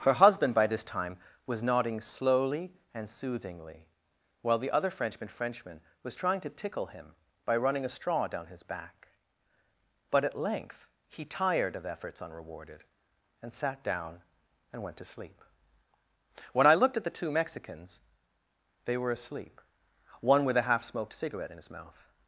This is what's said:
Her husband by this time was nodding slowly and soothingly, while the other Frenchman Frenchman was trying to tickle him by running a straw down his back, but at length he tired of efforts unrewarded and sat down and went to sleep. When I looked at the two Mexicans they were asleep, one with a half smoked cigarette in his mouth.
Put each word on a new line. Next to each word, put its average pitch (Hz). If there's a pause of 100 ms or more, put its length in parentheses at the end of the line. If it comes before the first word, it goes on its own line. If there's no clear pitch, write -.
Her 135
husband 151
by 110
this 107
time 90 (280)
was 117
nodding 117
slowly 135 (200)
and 107
soothingly, 87 (560)
while 117
the 123
other 165
Frenchman 113
Frenchman 107 (220)
was 123
trying 185
to 151
tickle 123
him 76 (320)
by 117
running 135
a 127
straw 151
down 87
his 87
back, - (1000)
but 139
at -
length - (200)
he -
tired 147
of 87
efforts 85
unrewarded 80 (600)
and 117
sat 135
down 87 (520)
and 123
went 90
to -
sleep. - (1080)
When 131
I 151
looked 240
at 214
the -
two 165
Mexicans 104 (840)
they 123
were 123
asleep, - (600)
one 139
with 127
a 120
half 120
smoked 110
cigarette 95
in 85
his -
mouth. 85 (180)